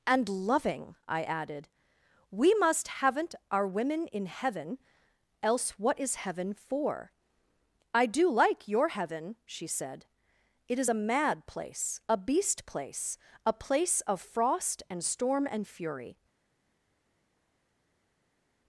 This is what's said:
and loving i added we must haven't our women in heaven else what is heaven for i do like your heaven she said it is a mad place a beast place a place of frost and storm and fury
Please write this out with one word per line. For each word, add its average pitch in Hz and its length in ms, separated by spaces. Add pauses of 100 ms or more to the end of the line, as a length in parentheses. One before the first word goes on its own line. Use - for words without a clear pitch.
and 254 220
loving 190 640 (120)
i 160 160
added 151 440 (640)
we 269 240
must 330 320
haven't 277 480 (160)
our 202 160
women 277 400
in 202 200
heaven 185 520 (640)
else 226 280
what 226 280
is 269 160
heaven 185 380
for 247 580 (800)
i 247 120
do 285 240
like 302 380
your 220 220
heaven 170 460 (100)
she - 220
said 135 380 (640)
it 247 100
is 247 100
a 233 60
mad 220 540
place - 600
a 226 80
beast 262 520
place - 500 (280)
a 220 80
place 302 480
of 196 200
frost 269 680
and 175 140
storm 269 460
and 214 180
fury 139 520 (2500)